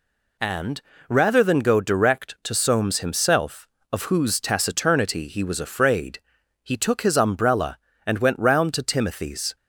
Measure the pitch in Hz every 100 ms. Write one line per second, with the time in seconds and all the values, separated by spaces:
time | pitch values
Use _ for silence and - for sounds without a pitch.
0 | _ _ _ _ 107 90 90 143 _ -
1 | _ 123 180 247 190 156 117 107 101 95
2 | 113 131 - - - - - 113 104 -
3 | 90 85 - 151 76 - - _ _ 101
4 | - 180 127 - - 101 - - 160 160
5 | 101 82 76 101 92 82 80 - 131 104
6 | 65 - _ _ _ _ - 123 - 240
7 | 208 147 110 95 120 120 73 - _ _
8 | - 104 127 - 120 143 165 147 131 135
9 | 101 - 76 71 - -